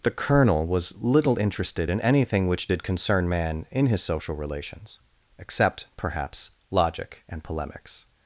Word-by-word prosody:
The -, -, +2 dB
Colonel 120 Hz, -, +3 dB
was 90 Hz, 0 st, 0 dB
little 125 Hz, +1 st, +3 dB
interested 85 Hz, -4 st, 0 dB
in 90 Hz, +5 st, 0 dB
anything 115 Hz, -6 st, +3 dB
which 90 Hz, 0 st, -1 dB
did 90 Hz, -3 st, -2 dB
concern 95 Hz, 0 st, +2 dB
man 80 Hz, -2 st, -3 dB
in 135 Hz, +2 st, +2 dB
his 105 Hz, -7 st, +3 dB
social 80 Hz, 0 st, -1 dB
relations 75 Hz, -1 st, -9 dB, 0.4 s
except, -, -, +1 dB
perhaps, -, -, -3 dB, 0.2 s
logic 80 Hz, -1 st, -1 dB
and 80 Hz, -2 st, -11 dB
polemics. 75 Hz, -2 st, -8 dB
90 Hz, 145 wpm, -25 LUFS, 80-115 Hz, 0.4 s, Colonel